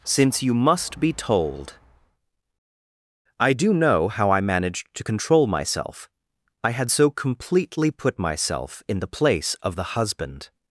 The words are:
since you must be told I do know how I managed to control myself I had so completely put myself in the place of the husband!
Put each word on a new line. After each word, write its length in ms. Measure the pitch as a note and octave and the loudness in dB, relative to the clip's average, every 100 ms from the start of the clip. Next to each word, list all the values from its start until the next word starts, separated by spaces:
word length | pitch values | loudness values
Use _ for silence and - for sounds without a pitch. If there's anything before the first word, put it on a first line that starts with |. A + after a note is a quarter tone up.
since 400 | - - C3+ - | -2 2 2 2
you 100 | C3 | 0
must 460 | A#2+ C3+ F3 - - | 2 2 2 -2 -2
be 140 | D#3 | -2
told 640 | D#3+ - G#2 D#2 C#2 C#2 - _ _ _ _ _ _ _ _ _ _ _ _ _ _ _ _ | -2 0 0 0 -6 -14 -18 _ _ _ _ _ _ _ _ _ _ _ _ _ _ _ _
I 140 | B2 | 0
do 200 | B2+ G3+ | 2 2
know 340 | F3+ D#3+ F2+ F#2 | 4 4 4 2
how 220 | G#2+ G2+ | 0 2
I 120 | G2 | 4
managed 460 | G2 F#2 F2+ F2+ - | 2 0 -2 -6 -12
to 80 | - | -10
control 440 | - G#2+ - D#3+ B2+ | -4 -4 4 4 4
myself 640 | E2 D2 - - - - _ _ _ _ _ | 0 -2 -6 -6 -12 -20 _ _ _ _ _
I 100 | A#2 | -4
had 200 | A#2+ A#2+ | -2 -2
so 200 | - D3 | 4 2
completely 840 | - C3+ B2 - F3+ F3 - D#3 | 2 -4 -4 0 0 0 -2 -2
put 280 | - C3+ - | 0 -4 -2
myself 640 | E2+ D#2 - C#2+ C2 - - | -4 -2 -4 -4 -8 -12 -6
in 100 | G2+ | -4
the 60 | F#2 | -4
place 480 | - D3 F2 - - | 0 2 2 -2 -6
of 160 | G2 F2+ | -6 -6
the 160 | F2+ | -6
husband! 540 | A#2 A2 - C#2+ C#2 - _ _ | -4 -4 -4 -10 -10 -18 _ _